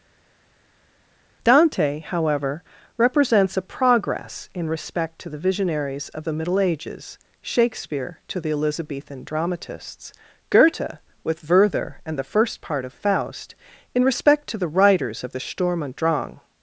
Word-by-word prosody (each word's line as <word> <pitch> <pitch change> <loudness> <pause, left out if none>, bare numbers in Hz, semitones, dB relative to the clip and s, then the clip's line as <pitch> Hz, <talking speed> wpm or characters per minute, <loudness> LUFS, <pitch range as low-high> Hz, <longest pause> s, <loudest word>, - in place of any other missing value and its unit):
Dante, 235 - +5
however, 150 -2 -2 0.4
represents 230 -7 +4
a 190 - 0
progress 245 +2 0
in 170 -3 -4
respect 165 +1 -4
to 170 - -10
the 150 -1 -9
visionaries 155 -7 -2
of 155 +1 -10
the 160 - -2
Middle 170 +5 -1
Ages, 175 -6 -3 0.2
Shakespeare 175 - -1
to 185 - -4
the 155 -1 -3
Elizabethan 150 -2 -4
dramatists, 165 +3 -6 0.4
Goethe, 325 - +4 0.2
with 160 -1 -4
Werther 190 +3 +3
and 160 -3 -5
the 135 - -2
first 220 - 0
part 140 -4 -4
of 130 - -10
Faust, 200 -1 -2 0.4
in 250 - +4
respect 290 +3 +3
to 220 - -4
the 180 -4 -2
writers 170 - +3
of 125 - -6
the 130 - -6
Sturm 175 +5 -2
und 135 -3 -6
Drang. 160 -2 -1
165 Hz, 135 wpm, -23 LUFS, 150-200 Hz, 0.4 s, Dante